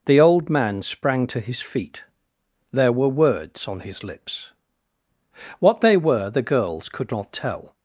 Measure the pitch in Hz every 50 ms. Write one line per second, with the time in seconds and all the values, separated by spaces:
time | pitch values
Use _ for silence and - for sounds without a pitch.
0 | _ - 139 143 156 170 175 175 156 - 151 143 120 107 101 98 95 - - _
1 | - 139 131 127 127 123 - 120 104 123 123 - - - - 127 92 - - -
2 | - _ _ _ _ _ _ _ _ _ _ _ _ _ - 135 131 123 120 123
3 | 135 - 165 151 160 143 107 80 78 - _ - - 110 98 95 - 95 95 -
4 | - 95 78 - _ - - - - - _ _ _ _ _ _ _ _ _ _
5 | _ _ _ _ _ _ _ - - - - _ - 196 226 - - 226 208 185
6 | 156 160 127 107 95 101 113 135 113 - 143 127 104 87 82 80 - - - -
7 | 131 - 120 104 101 _ - - - 127 95 - - - _ _